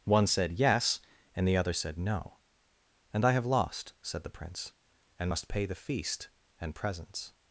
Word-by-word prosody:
One 105 0 +6
said 90 -3 +3
'Yes,' - - +5 0.4
and 95 - +2
the 95 0 +5
other 90 -1 +2
said 80 -2 -2
'No'; 95 -2 -3 0.7
and 105 +2 +1
I 125 - +8
have 130 -1 +2
lost," 130 0 +1
said - - -5
the - - -8
Prince, 85 +3 -9 0.5
"and 90 0 -1
must 85 -1 -2
pay 100 -1 -1
the 95 - -5
feast - - -4 0.3
and 80 -2 -6
presents." 90 -6 -6
95 Hz, 175 wpm, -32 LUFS, 85-105 Hz, 0.7 s, I